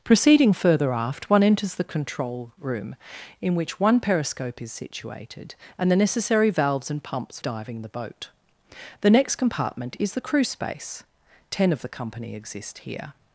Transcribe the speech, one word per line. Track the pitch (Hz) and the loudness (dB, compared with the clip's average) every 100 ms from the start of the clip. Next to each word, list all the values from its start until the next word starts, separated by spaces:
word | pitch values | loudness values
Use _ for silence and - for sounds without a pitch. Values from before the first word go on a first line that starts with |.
Proceeding | - 226 - 202 254 | 6 6 8 8 6
further | 190 180 156 139 | 6 4 4 2
aft | 120 117 131 - | 0 -2 -6 2
one | 202 | 4
enters | 202 208 196 | 6 4 0
the | - | -6
control | 170 156 143 - 123 123 117 _ | -4 -4 -4 -6 -6 -6 -10 _
room, | 143 117 104 127 - - - _ | -6 -4 -6 -12 -16 -18 -18 _
in | 185 | -2
which | 175 160 - | -2 -2 0
one | 202 240 | 4 4
periscope | 208 175 139 - 127 - | 2 0 -2 -6 -8 -8
is | 117 | -14
situated, | - - - 110 117 113 - - - - - | -12 -12 -12 -12 -12 -14 -16 -18 -20 -20 -2
and | 185 | 2
the | |
necessary | 180 208 240 - 220 214 | 4 2 0 0 2 2
valves | 170 143 139 - | 2 0 -2 -4
and | 147 | -8
pumps | - 131 117 - | -6 -8 -8 -8
diving | 135 110 110 113 | -8 -6 -8 -10
the | 110 | -10
boat. | 120 113 - - _ _ _ _ - - - | -10 -10 -12 -18 _ _ _ _ -20 -20 2
The | 214 | 6
next | 226 277 - | 6 4 0
compartment | - - 123 - 127 - | -2 0 -4 -4 -10 -4
is | 202 | -4
the | - | -4
crew | - 294 | -2 0
space; | 254 - - 151 - - _ _ _ _ _ | 0 -4 -8 -8 -12 -16 _ _ _ _ _
ten | - 190 | 0 2
of | 147 | 2
the | 123 | -6
company | - 117 117 110 | -8 -10 -8 -10
exist | 107 107 101 - - | -12 -12 -12 -14 -16
here. | - 113 147 - _ | -12 -12 -12 -18 _